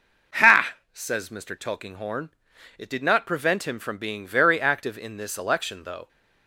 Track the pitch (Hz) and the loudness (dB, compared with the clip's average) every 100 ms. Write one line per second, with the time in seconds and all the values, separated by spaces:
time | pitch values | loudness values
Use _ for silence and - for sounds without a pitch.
0 | _ _ _ - 220 214 - - _ - | _ _ _ 6 8 8 4 -10 _ -14
1 | - 113 92 107 - 95 120 101 98 92 | -4 -4 -4 -12 -10 -8 -6 -8 -10 -10
2 | 104 117 160 _ _ _ - - 113 131 | -6 -6 -8 _ _ _ -20 -18 -8 -4
3 | 143 220 - 160 156 190 151 117 - 101 | 2 2 0 0 2 0 -2 -6 -8 -6
4 | 107 104 92 113 165 165 139 143 127 104 | -6 -6 -2 4 4 4 0 0 -4 -8
5 | 110 104 104 - 92 160 - 95 85 87 | -12 -10 -8 -6 -2 -2 -2 -10 -12 -12
6 | 85 _ _ _ | -14 _ _ _